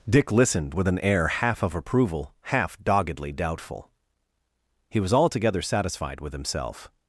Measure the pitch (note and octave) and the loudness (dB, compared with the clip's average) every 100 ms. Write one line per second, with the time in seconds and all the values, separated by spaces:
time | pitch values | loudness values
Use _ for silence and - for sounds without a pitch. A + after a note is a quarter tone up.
0 | - C3 - G#2+ B2 F#2 C#2+ D#2+ F#2 F2+ | 4 2 4 4 4 2 -2 0 0 2
1 | G2 G2 D#2+ - A#2+ A2 F#2+ E2+ - B2+ | 2 2 2 0 -2 0 -2 -4 0 0
2 | A#2 D#2+ C#2+ _ - C3+ F2+ - - G2+ | 2 -2 -8 _ -4 -2 -2 -4 0 2
3 | E2+ C#2+ C#2+ D2 E2 E2 - G#1 - _ | 0 -6 -8 -4 -4 -6 -10 -14 -14 _
4 | _ _ _ _ _ _ _ _ _ A2+ | _ _ _ _ _ _ _ _ _ -2
5 | F#2 B2 E3 A#2 A2 F#2 - G#2+ F#2 - | 4 4 4 2 0 0 -2 -2 -2 -4
6 | C#2+ C2+ C#2+ C#2+ C2+ D#2+ A#1+ A1 - _ | -8 -8 -8 -8 -6 -4 -6 -10 -20 _